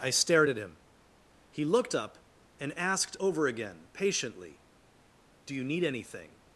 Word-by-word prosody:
I 130 - +1
stared 155 +4 +7
at 135 - +1
him. 100 -7 -10 0.7
He 150 - -3
looked 240 +9 +3
up - - -5 0.3
and 140 +1 -5
asked 185 +2 +1
over 180 -6 +2
again, 100 -8 -6
patiently, 190 - -2 0.9
"Do 140 - -8
you 130 -1 -4
need 160 +6 -1
anything?" 130 - -5
145 Hz, 145 wpm, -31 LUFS, 120-175 Hz, 0.9 s, stared